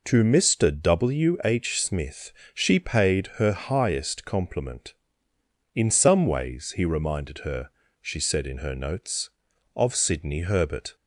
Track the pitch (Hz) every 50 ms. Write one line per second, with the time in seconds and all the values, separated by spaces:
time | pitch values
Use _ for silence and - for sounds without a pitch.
0 | _ - 127 120 110 110 127 175 - - - - - 80 73 76 - 87 85 85
1 | 123 123 139 151 160 165 175 - - 107 117 120 - - - - - - 104 90
2 | 73 71 - - - - _ - - - _ - - - 185 - - - - 113
3 | 101 95 92 95 98 - - - 113 104 98 - - - 131 139 123 104 78 67
4 | 67 - - - _ - - 98 90 - - 78 69 65 62 58 _ - _ _
5 | _ _ _ _ _ _ _ _ _ _ _ _ _ _ _ 120 113 110 - -
6 | - 147 190 190 170 110 73 64 64 64 64 64 - - - - 90 82 80 76
7 | 76 78 76 73 69 - 76 - - 76 69 64 67 - _ _ _ _ _ _
8 | _ - - - - - - 78 69 67 65 64 67 71 65 65 67 71 82 98
9 | _ - - - - - _ _ _ _ _ _ _ _ _ - 120 127 - -
10 | - - 85 - - 73 71 80 85 90 104 92 82 71 76 - _ - - _
11 | _